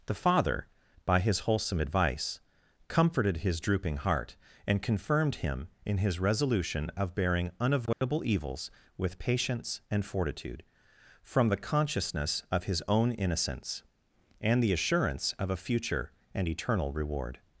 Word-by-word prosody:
The - - 0
father, 180 0 +2 0.4
by 90 0 +5
his 100 0 +2
wholesome 110 -5 +1
advice, 75 -2 +1 0.5
comforted 130 - +3
his 85 -1 -1
drooping 95 -5 0
heart, - - -1 0.3
and 100 -1 +2
confirmed 130 - +1
him 70 -4 -4 0.2
in 105 -2 0
his 95 -3 0
resolution 95 - +1
of 95 -3 -2
bearing 90 -2 +1
unavoidable 130 +3 +1
evils 75 - -2 0.3
with 90 0 -3
patience 125 +2 -1
and 105 -2 +1
fortitude, 90 -11 -4 0.6
from 125 -4 +3
the 100 - +2
consciousness 145 - 0
of 90 -1 +1
his 95 -3 0
own 110 +4 +4
innocence, 85 - -1 0.6
and 120 +3 +3
the 105 -4 +4
assurance 85 0 +1
of 95 - -3
a 95 - -1
future 120 +6 -2 0.2
and 95 -3 -1
eternal 75 -3 -1
reward. 70 -4 -5
100 Hz, 135 wpm, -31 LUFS, 85-115 Hz, 0.6 s, by